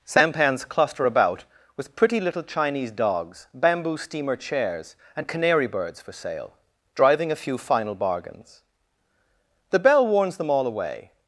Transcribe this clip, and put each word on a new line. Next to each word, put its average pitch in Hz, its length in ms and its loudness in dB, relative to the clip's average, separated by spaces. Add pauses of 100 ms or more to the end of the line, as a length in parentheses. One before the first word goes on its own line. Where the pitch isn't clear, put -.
Sampans 147 600 2
cluster 143 420 0
about 110 400 2 (320)
with - 180 -12
pretty 226 240 2
little 175 240 -4
Chinese 143 480 -2
dogs, 95 640 -2
bamboo 165 440 0
steamer 143 380 -6
chairs, 101 600 -6 (200)
and 143 120 -8
canary 165 400 2
birds 92 340 -6
for - 100 -18
sale, 78 460 -10 (380)
driving 151 360 4
a 151 40 0
few 135 220 -6
final 110 380 -2
bargains.... 90 680 -6 (1080)
The 190 80 4
bell 262 280 6
warns 202 300 0
them 156 120 -6
all 139 160 0
away. 92 460 -6 (160)